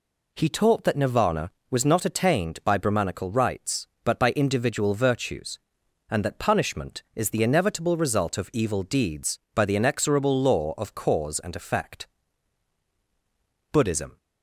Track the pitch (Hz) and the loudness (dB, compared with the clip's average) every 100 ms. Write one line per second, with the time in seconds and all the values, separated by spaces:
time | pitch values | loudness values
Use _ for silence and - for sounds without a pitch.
0 | _ _ _ - 160 - 214 214 - 143 | _ _ _ -2 -2 2 2 4 2 0
1 | 135 120 98 80 82 _ _ 127 147 170 | 2 2 2 0 -6 _ _ 0 4 4
2 | 185 - 185 135 82 78 - 101 104 104 | 2 0 0 0 -2 -4 0 2 2 0
3 | 98 - 92 117 117 - - - - _ | 0 -4 -4 0 0 -2 -8 -8 -10 _
4 | - 113 123 - 139 127 120 107 101 104 | -2 2 0 2 0 0 -2 0 0 2
5 | 127 117 - - - - _ _ _ _ | 0 0 -6 -10 -12 -16 _ _ _ _
6 | _ 107 101 - - 214 - - 69 - | _ -2 -2 -2 2 2 0 -6 -10 -12
7 | _ - 110 110 113 151 196 - 170 170 | _ -6 -4 0 4 4 2 -2 -2 0
8 | 156 104 82 - 92 113 110 104 90 139 | 0 0 -2 -4 -6 -2 -2 -2 0 0
9 | 101 76 - - _ - 101 101 123 - | 0 -4 -8 -8 _ -2 2 2 0 0
10 | - 143 139 135 135 95 76 - 104 - | 0 0 2 2 2 2 0 -6 -10 -4
11 | - 95 76 76 87 85 - 107 - - | 0 0 -2 -8 -8 -12 -4 -4 -4 -16
12 | - _ _ _ _ _ _ _ _ _ | -20 _ _ _ _ _ _ _ _ _
13 | _ _ _ _ _ _ _ 156 110 78 | _ _ _ _ _ _ _ 0 2 -2
14 | 67 - _ _ | -6 -16 _ _